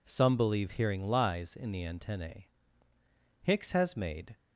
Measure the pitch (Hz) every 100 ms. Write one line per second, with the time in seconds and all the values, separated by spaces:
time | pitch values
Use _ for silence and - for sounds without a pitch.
0 | - - 131 123 113 104 98 - 110 95
1 | 98 123 110 85 85 - 120 92 87 87
2 | - 101 82 - - _ _ _ _ _
3 | _ _ _ _ - 208 - 185 180 -
4 | 87 78 - - _